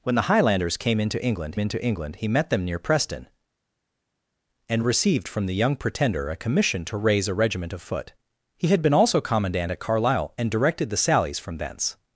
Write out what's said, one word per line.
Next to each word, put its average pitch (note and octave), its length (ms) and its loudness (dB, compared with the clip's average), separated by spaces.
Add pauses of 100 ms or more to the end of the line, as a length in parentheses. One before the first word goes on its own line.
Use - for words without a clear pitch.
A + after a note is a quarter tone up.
When B2 120 0
the A2+ 80 2
Highlanders G#2 540 2
came A2+ 220 0
into G#2+ 240 -2
England E2+ 360 -4
into G#2 240 -2
England F2 320 -4
he A2 120 -6
met C3 240 0
them F#2+ 140 0
near F2 120 -2
Preston, E2 500 -2 (1400)
and A2+ 160 0
received B2 420 2
from G#2 180 -2
the F#2 100 -2
young A#2+ 200 2
Pretender D#2+ 540 -2
a D#2+ 80 -4
commission A#2 480 -2
to - 100 -8
raise G#2 320 2
a G2+ 60 -2
regiment F#2 400 -2
of F2 80 -10
foot. - 320 -8 (440)
He E3 120 0
had F#3 120 4
been D3+ 120 4
also E3 260 4
commandant F#2 500 0
at F2+ 100 -4
Carlisle, A2+ 580 0
and A#2+ 140 -2
directed B2 400 0
the G2+ 60 -2
sallies F#2+ 420 2
from E2+ 180 -8
thence. C#2+ 400 -6 (200)